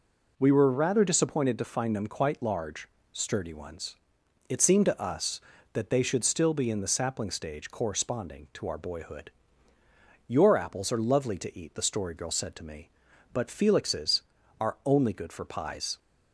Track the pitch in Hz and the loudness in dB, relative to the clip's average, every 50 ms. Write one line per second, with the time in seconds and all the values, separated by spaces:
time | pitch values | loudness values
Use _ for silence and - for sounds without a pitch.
0 | _ _ _ _ _ _ _ _ 131 139 139 143 143 135 127 131 156 175 202 226 | _ _ _ _ _ _ _ _ 6 6 8 8 6 6 4 2 0 2 4 4
1 | 202 180 165 - 156 127 - 156 139 131 117 - 120 - - 127 117 117 107 101 | 4 4 4 2 2 2 2 0 2 2 0 0 -4 -4 -2 -2 0 0 0 0
2 | 104 107 - - 139 139 151 - 123 110 101 85 80 78 76 - - _ _ _ | -2 -6 0 0 0 0 0 -2 -2 -2 -2 -2 -4 -8 -10 -14 -16 _ _ _
3 | _ _ _ - - - 123 104 87 82 80 76 73 73 78 76 - - - _ | _ _ _ -8 -4 -2 -2 -2 -2 -4 -10 -12 -14 -14 -12 -12 -12 -12 -12 _
4 | _ _ _ _ _ _ _ _ _ _ 131 - - - 185 202 196 180 - - | _ _ _ _ _ _ _ _ _ _ 0 2 4 6 6 6 6 2 2 0
5 | 101 92 82 78 - - - - _ - - - _ _ _ 120 107 _ 131 127 | -4 -4 -4 -4 -6 -6 -6 -8 _ -20 -20 -20 _ _ _ -6 -2 _ 0 0
6 | 127 - - 123 - - - - 165 160 156 147 131 113 110 104 98 - - - | 2 2 0 0 0 0 0 2 2 2 2 0 0 0 -2 -2 -2 -2 -2 -2
7 | 131 131 131 - 113 90 - - - 82 76 76 - - - - 123 107 95 - | -2 -4 -4 -6 -6 -6 -6 -8 -8 -8 -10 -10 -12 -14 -6 -4 -4 -2 -2 -4
8 | - - 123 117 95 76 - 71 76 - _ - - 90 78 80 78 90 87 82 | -4 -4 -4 -6 -6 -10 -12 -16 -18 -20 _ -10 -8 -8 -8 -6 -8 -8 -8 -8
9 | 80 - 78 69 - - _ _ _ _ _ _ _ _ _ _ _ _ _ _ | -8 -10 -12 -14 -14 -16 _ _ _ _ _ _ _ _ _ _ _ _ _ _
10 | _ _ - _ _ - 117 139 185 214 190 104 - 90 - 95 98 - 127 113 | _ _ -20 _ _ 0 4 6 6 6 6 4 0 -4 -8 -6 -4 -2 -2 0
11 | 110 117 135 143 135 120 101 78 - 104 - 95 82 78 _ - - - - 110 | 2 2 2 2 2 -2 -6 -6 -8 -10 -10 -10 -14 -12 _ -4 -4 -2 -2 -4
12 | 95 87 82 78 85 82 - - - 87 - - 85 78 76 76 85 _ _ _ | -6 -6 -8 -8 -8 -6 -4 -6 -6 -6 -10 -12 -14 -14 -14 -16 -18 _ _ _
13 | _ _ - _ _ _ - 127 120 - - - 202 214 202 143 - - - 80 | _ _ -20 _ _ _ -4 -4 -4 -4 -2 2 2 4 4 4 2 0 -6 -4
14 | 76 - - - _ _ _ _ _ _ _ _ 110 110 - _ _ 139 139 143 | -2 -2 -2 -2 _ _ _ _ _ _ _ _ -2 -2 -2 _ _ 4 4 4
15 | 135 110 90 - 87 80 - - 87 - - - 80 73 - - - - - _ | 4 2 0 -4 -8 -10 -8 -12 -12 -8 -8 -6 -6 -6 -6 -6 -8 -8 -8 _
16 | _ _ _ _ _ _ | _ _ _ _ _ _